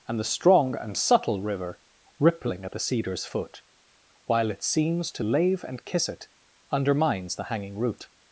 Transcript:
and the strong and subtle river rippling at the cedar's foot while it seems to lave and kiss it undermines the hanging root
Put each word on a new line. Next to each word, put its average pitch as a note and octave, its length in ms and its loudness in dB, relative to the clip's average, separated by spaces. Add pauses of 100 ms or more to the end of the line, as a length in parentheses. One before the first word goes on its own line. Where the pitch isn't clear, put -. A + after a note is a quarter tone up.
and A#2 120 -2
the G#2+ 40 -2
strong C#3+ 520 4
and - 220 -6
subtle A2 440 2
river F#2 380 -4 (400)
rippling B2 460 2
at F#2 80 -8
the - 80 -6
cedar's G#2 460 -2
foot - 380 -6 (640)
while A2+ 220 2
it G2+ 140 -6
seems E3 480 0
to - 140 -4
lave F3 400 2
and - 200 -10
kiss - 240 -2
it - 200 -10 (440)
undermines C#3 640 2
the - 160 -8
hanging G2+ 260 -4
root A2 320 -2 (240)